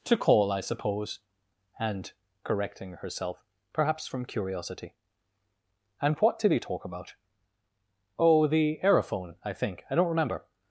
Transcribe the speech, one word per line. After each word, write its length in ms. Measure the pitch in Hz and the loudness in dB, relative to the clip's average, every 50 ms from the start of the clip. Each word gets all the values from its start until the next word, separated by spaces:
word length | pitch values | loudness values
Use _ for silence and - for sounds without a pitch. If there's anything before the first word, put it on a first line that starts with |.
| _ | _
"To 120 | - 233 | 2 0
call, 340 | 220 - - 127 107 101 101 | 2 6 6 6 6 6 2
I 100 | 98 98 | 0 -2
suppose; 580 | - - 117 - - 107 101 104 107 - - - _ _ _ _ _ _ _ _ _ _ _ - | -2 -4 -6 -2 -2 -2 -2 -2 -4 -6 -10 -14 _ _ _ _ _ _ _ _ _ _ _ -4
and," 320 | 113 110 101 98 90 - _ _ _ _ _ _ _ | -4 -4 -2 -4 -8 -10 _ _ _ _ _ _ _
correcting 500 | - 110 101 101 98 - - 98 92 90 | -4 -2 -2 -2 -4 -6 -12 -12 -12 -10
herself, 500 | - - 90 - - 92 90 90 _ _ _ _ _ _ _ - | -10 -10 -10 -6 -4 -6 -6 -6 _ _ _ _ _ _ _ -2
"perhaps 340 | - 147 147 151 - - | 0 0 0 0 -4 -6
from 180 | - - 127 120 | -8 -8 -8 -8
curiosity." 720 | - - 113 95 95 95 90 87 - 95 - - 87 _ _ _ _ _ _ _ _ _ _ _ _ _ _ _ _ _ _ _ _ _ _ | -4 -4 -4 -2 -2 -4 -4 -6 -8 -10 -10 -10 -14 _ _ _ _ _ _ _ _ _ _ _ _ _ _ _ _ _ _ _ _ _ _
"And 160 | 143 147 156 | -2 -2 0
what 220 | - - - - - | 2 2 0 2 2
did 120 | - 202 | 2 2
he 80 | 160 123 | 2 2
talk 260 | - - 92 87 - | 0 -2 -6 -6 -6
about?" 300 | 92 90 90 92 - - _ _ _ _ _ _ _ _ _ _ _ _ _ _ _ _ _ _ _ _ | -8 -10 -10 -10 -12 -16 _ _ _ _ _ _ _ _ _ _ _ _ _ _ _ _ _ _ _ _
"Oh, 300 | - 165 165 160 156 156 | 2 4 6 6 6 4
the 320 | 143 151 160 156 151 156 - - | 4 4 2 2 2 0 0 2
aerophone, 520 | 196 190 120 - - 117 95 90 87 85 _ _ | 4 4 4 2 0 -4 -6 -6 -8 -12 _ _
I 100 | 104 98 | -6 -4
think; 300 | - 127 104 90 - _ - | -2 -2 -4 -4 -8 _ -2
I 60 | 139 | 0
don't 120 | 151 185 | 0 0
remember." 380 | 170 165 165 156 113 92 78 - _ _ _ _ _ | 2 0 -2 0 -2 -4 -6 -8 _ _ _ _ _